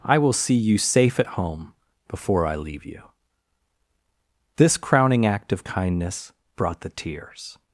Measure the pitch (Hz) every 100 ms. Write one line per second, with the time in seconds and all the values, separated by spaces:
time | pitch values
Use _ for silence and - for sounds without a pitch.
0 | - 151 147 120 - 123 110 104 - 127
1 | 123 - 123 - 87 80 78 _ _ _
2 | _ - - 92 80 76 76 71 - -
3 | - _ _ _ _ _ _ _ _ _
4 | _ _ _ _ _ - 160 - - 139
5 | 131 123 110 101 - 95 - - 92 87
6 | 87 - - _ _ - 87 85 - -
7 | 82 73 - - - - _